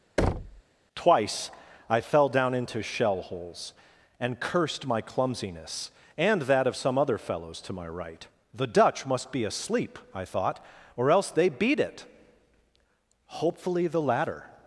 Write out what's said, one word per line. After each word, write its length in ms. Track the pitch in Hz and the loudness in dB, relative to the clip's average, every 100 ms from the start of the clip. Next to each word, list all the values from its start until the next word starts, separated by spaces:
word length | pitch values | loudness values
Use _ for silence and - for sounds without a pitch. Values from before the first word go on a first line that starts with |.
| _ - - - - - _ _ _ | _ 2 2 0 -10 -18 _ _ _
Twice 560 | - 175 151 101 - - - - - - | 2 6 6 4 -4 -10 -14 -20 -20 0
I 120 | 117 | 0
fell 280 | - 151 139 | 4 4 6
down 260 | 131 131 | 4 2
into 280 | 127 120 113 | 0 -2 -6
shell 400 | 101 - 113 95 | -6 0 0 0
holes 520 | - 92 87 80 - - - _ _ _ | -4 -10 -10 -12 -16 -18 -20 _ _ _
and 220 | 123 120 | -6 -4
cursed 460 | - 175 156 - 135 | -2 0 0 -4 -2
my 140 | 113 | -2
clumsiness 880 | - - 131 117 101 85 80 - - _ - - | -2 -2 -2 -2 -8 -10 -12 -12 -12 _ -16 -2
and 260 | 185 208 | 2 2
that 240 | 131 135 131 | 4 4 4
of 100 | - | 0
some 220 | 139 127 | 0 2
other 200 | 151 147 | 2 0
fellows 420 | - 90 82 82 | -2 -6 -6 -14
to 100 | - | -10
my 160 | 95 85 | -10 -8
right. 380 | 85 85 82 - _ _ | -10 -10 -14 -20 _ _
'The 140 | - 131 | -6 2
"Dutch" 400 | 175 208 - 135 | 6 4 4 -2
must 240 | 127 - | -2 -2
be 140 | 139 | -4
asleep,' 560 | 104 - - 233 135 - - | -2 -4 -4 -2 -4 -10 -12
I 100 | 95 | -10
thought, 400 | 92 101 101 - - - - - | -4 -2 -2 -4 -16 -20 -16 0
'or 140 | 131 | 4
else 200 | 180 185 | 4 4
they 180 | 156 185 | 2 2
beat 320 | 135 226 302 | 2 0 0
it.' 260 | 90 - - - - _ _ _ _ _ _ _ _ _ _ | -2 -6 -20 -20 -20 _ _ _ _ _ _ _ _ _ _
Hopefully 640 | - 160 170 185 175 175 | -4 -4 -4 -4 -2 0
the 140 | 160 | 0
latter! 480 | 143 120 160 78 - - | 0 0 -2 -6 -14 -20